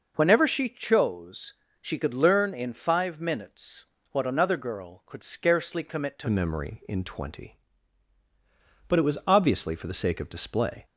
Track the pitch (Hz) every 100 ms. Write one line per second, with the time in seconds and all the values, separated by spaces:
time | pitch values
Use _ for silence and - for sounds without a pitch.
0 | _ - 156 233 311 - 262 - - 220
1 | 131 87 85 98 - _ _ _ - 151
2 | 147 123 165 202 202 139 123 113 - 170
3 | 185 156 170 131 95 - - - - _
4 | _ 139 127 135 180 165 120 104 90 92
5 | _ 117 - - 170 170 - 170 156 156
6 | 143 - 131 101 85 78 73 - - 95
7 | 92 - 71 - - _ _ _ _ _
8 | _ _ _ _ _ _ _ _ _ 175
9 | 147 147 - 202 180 131 85 80 87 90
10 | 90 85 - 87 - 107 113 - _